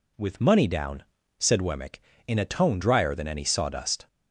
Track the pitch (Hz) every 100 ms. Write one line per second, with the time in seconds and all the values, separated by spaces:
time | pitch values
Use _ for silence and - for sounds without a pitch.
0 | _ - 101 - 131 214 110 85 71 71
1 | - _ _ _ - 107 92 71 67 -
2 | _ _ - 110 98 - 180 92 98 127
3 | 78 71 76 76 69 - 76 67 - -
4 | - _ _